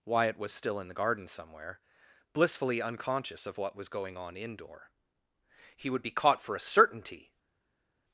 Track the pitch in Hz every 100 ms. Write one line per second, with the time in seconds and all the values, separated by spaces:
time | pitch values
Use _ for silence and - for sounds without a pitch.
0 | - 113 113 104 104 - 120 101 92 90
1 | 107 110 90 - 80 78 80 92 _ _
2 | - - _ 143 165 - 131 117 113 117
3 | - 131 120 - 104 95 98 101 98 107
4 | 95 90 87 90 113 110 73 78 - _
5 | _ _ _ _ _ - - - 135 127
6 | 120 - 147 131 - 98 - - 226 113
7 | - 85 - _ _ _ _ _ _ _
8 | _